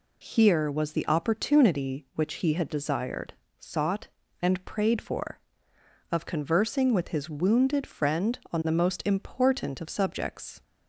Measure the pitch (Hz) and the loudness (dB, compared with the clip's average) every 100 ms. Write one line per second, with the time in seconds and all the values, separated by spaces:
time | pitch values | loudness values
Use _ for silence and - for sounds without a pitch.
0 | _ _ - - 220 165 151 143 151 - | _ _ -4 4 6 4 0 -2 -2 -2
1 | - 165 - 220 - 294 233 143 135 131 | 0 0 0 -4 2 6 6 2 -4 -6
2 | _ - 156 - 165 160 151 147 143 127 | _ -4 -4 -2 -2 0 -2 -4 -2 -4
3 | 127 - - - _ _ - 156 156 208 | -4 -6 -10 -14 _ _ -6 -2 -2 -4
4 | - _ _ _ 180 185 - - 214 233 | -8 _ _ _ 0 0 -4 -2 0 0
5 | - - - - _ _ _ _ _ _ | -2 -6 -6 -12 _ _ _ _ _ _
6 | _ 170 - 156 147 170 220 - 262 214 | _ -4 -2 -6 0 0 2 0 2 2
7 | - 156 139 147 185 233 262 285 - - | 0 -6 -4 -2 2 4 2 0 -4 -2
8 | 147 160 208 247 - 165 160 165 175 - | 0 0 -2 -4 -4 -2 0 2 0 0
9 | 208 196 - - 254 262 143 135 156 - | -2 -2 -4 0 2 2 -4 -8 -8 -2
10 | 190 - - - - - _ _ | -2 -2 -6 -8 -18 -20 _ _